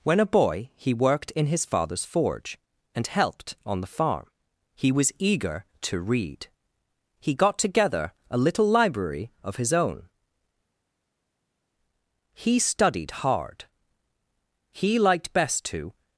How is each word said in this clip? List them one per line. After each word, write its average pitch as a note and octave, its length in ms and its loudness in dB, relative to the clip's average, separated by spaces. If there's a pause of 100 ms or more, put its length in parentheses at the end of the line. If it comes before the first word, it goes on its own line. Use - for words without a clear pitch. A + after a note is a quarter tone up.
When E3 160 2
a G#3+ 60 4
boy, A#2+ 500 2
he B2+ 200 -2
worked C3 360 0
in D#3 140 0
his D#3 180 -2
father's E2+ 420 -2
forge, G2 520 -2 (380)
and A#2 100 -2
helped - 500 -2 (100)
on G2 160 -2
the F#2 100 -10
farm. C#3 360 -2 (460)
He C3 180 2
was C#3 260 2
eager A2 480 -2 (160)
to - 180 -4
read. F#2+ 480 -4 (720)
He D3+ 140 -2
got F#3 240 2
together F3 560 0 (160)
a A#2+ 80 -2
little F3 280 2
library A#2 640 0 (140)
of - 140 -8
his B2+ 160 -2
own. A#2+ 300 0 (2250)
He A#3+ 240 0
studied - 640 0
hard. G#2+ 440 -2 (1040)
He G#3+ 260 0
liked F#3 360 2
best - 320 0
to - 380 -8 (140)